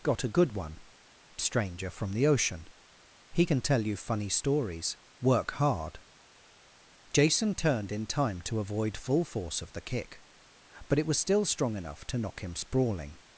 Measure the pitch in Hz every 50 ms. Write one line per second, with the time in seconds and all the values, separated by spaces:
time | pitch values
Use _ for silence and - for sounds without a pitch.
0 | - 151 120 - - 117 104 170 175 135 104 101 85 78 78 - - - - -
1 | - - - - - - - - - - - 123 104 92 87 85 95 90 - -
2 | 107 98 98 110 135 151 147 123 - - 92 80 80 - - - - - - -
3 | - - - - - - - - 180 - 160 127 - - 143 117 107 107 104 -
4 | - - 117 104 107 98 - - - 143 139 151 127 98 85 82 85 - - -
5 | - - - - 120 131 127 107 - - - - 143 147 117 85 78 80 - -
6 | - - - - - - - - - - - - - - - - - - - -
7 | - - - 147 143 160 - - 220 214 185 - - 160 131 110 101 95 104 107
8 | 110 - - 151 143 113 95 87 - - 113 110 101 98 104 107 110 110 98 -
9 | - - 131 165 175 - - 113 90 80 - - - - - - - - 127 117
10 | - - - - - - - - - - - - - - - - - - 143 143
11 | 156 160 147 - - - 196 208 208 - - - 151 117 110 101 87 78 73 -
12 | - - - 123 110 92 - - - 90 85 - - - - 131 131 117 101 85
13 | 73 73 76 - - - -